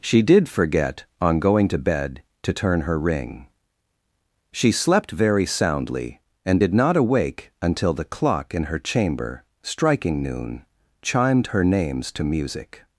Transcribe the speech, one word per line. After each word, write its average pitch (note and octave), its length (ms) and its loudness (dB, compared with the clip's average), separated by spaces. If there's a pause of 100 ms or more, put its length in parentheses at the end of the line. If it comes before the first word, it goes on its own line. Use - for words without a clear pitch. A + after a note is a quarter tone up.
She - 200 4
did E3 280 6
forget, D#2 560 0 (160)
on E2 180 4
going G2+ 300 4
to - 80 -2
bed, C#2 440 -4 (200)
to F#2 120 -2
turn F2+ 300 0
her D#2+ 160 -2
ring. C#2+ 500 -4 (1040)
She A#2 200 2
slept F#3+ 400 0
very G2+ 320 2
soundly, B1+ 800 -4 (240)
and F#2 140 2
did F#2 160 2
not C3+ 220 2
awake A#2 680 -2
until E2+ 320 0
the D#2 120 -6
clock F#2 480 -4
in D#2+ 120 -2
her D#2+ 120 -6
chamber, C2 680 -4 (200)
striking G2+ 580 -2
noon, B1 420 -8 (380)
chimed B2+ 460 0
her F#2+ 160 0
names E2+ 480 0
to - 120 -6
music. D2 640 -6 (140)